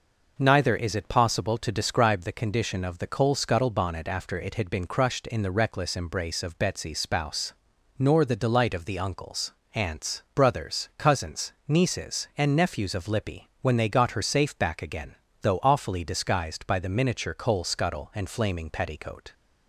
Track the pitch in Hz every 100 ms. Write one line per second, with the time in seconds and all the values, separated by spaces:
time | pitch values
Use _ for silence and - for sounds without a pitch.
0 | _ _ _ - 135 143 131 104 110 104
1 | - 127 117 - 104 117 - 107 - -
2 | 113 101 87 - 110 117 107 95 92 87
3 | 101 - 139 139 - 117 127 104 90 82
4 | 80 95 - - 98 - 92 101 - -
5 | 127 - - 113 98 95 113 - 87 92
6 | 87 95 85 - 90 - 101 - 80 73
7 | - 92 76 - - _ _ _ _ -
8 | 131 160 127 110 117 120 117 90 82 90
9 | 95 90 - - - _ _ 120 90 78
10 | - - _ - 131 87 73 - - -
11 | 151 135 80 76 - _ - 156 180 -
12 | - - - - 147 143 175 - 98 98
13 | 95 104 - 95 - _ 131 120 110 127
14 | 120 104 - 143 147 - 90 - 82 78
15 | 67 - _ _ 110 92 135 143 - 90
16 | 82 92 - 98 80 - - 95 92 98
17 | 131 113 - - - 98 85 - 90 78
18 | - 107 92 - 104 87 78 - 85 76
19 | - - - _ _ _